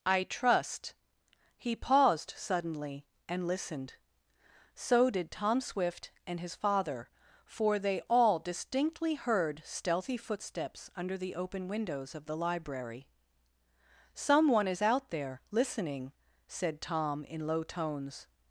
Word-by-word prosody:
I 185 0 +5
trust" 245 +5 +2 0.6
He 240 -2 -2
paused 260 - +5
suddenly, 150 -6 -3 0.2
and 175 0 -2
listened. 155 -7 -4 0.8
So 250 +1 +5
did 180 -5 -2
Tom 220 +5 +1
Swift 180 -8 -3
and 175 -1 -5
his 175 -1 -7
father, 190 - 0 0.4
for 215 -2 +1
they 195 -2 0
all 235 -7 +7
distinctly 295 - -1
heard 180 - 0
stealthy 185 - -1
footsteps 215 -3 -6
under 185 +1 -4
the 185 0 -6
open 185 +1 -5
windows 165 -10 -4
of 155 -1 -10
the 155 0 -4
library. 140 -7 -4 1.1
"Some 295 +1 +6
one 215 -5 +5
is 185 0 -2
out 250 +6 +3
there, 135 -5 -5
listening," 170 - -1 0.3
said 160 -4 -3
Tom 150 -3 -2
in 160 0 -7
low 160 +1 0
tones. 150 -5 -5
180 Hz, 125 wpm, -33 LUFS, 155-215 Hz, 1.1 s, all